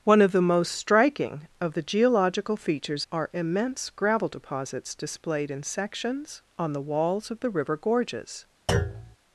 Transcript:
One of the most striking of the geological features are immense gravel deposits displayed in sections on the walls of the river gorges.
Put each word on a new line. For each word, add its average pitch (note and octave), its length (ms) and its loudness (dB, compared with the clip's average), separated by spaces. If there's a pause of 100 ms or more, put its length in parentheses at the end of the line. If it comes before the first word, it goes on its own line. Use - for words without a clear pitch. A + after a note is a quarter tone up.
One G#3 200 8
of F#3+ 80 6
the F#3+ 100 4
most F3 300 4
striking G#3 760 2 (120)
of E3+ 160 -4
the E3+ 80 -2
geological G#3 720 2
features D3 560 -4
are D#3+ 220 -4
immense F#3 560 -2
gravel G#3 400 0
deposits C3+ 680 -8
displayed D3 560 -4
in C#3 120 -8
sections B3 800 -6 (160)
on E3 140 -2
the C#3+ 100 -4
walls D#3+ 480 -2
of A3+ 120 -8
the B3+ 80 -2
river D#3 260 -2
gorges. - 720 -2 (880)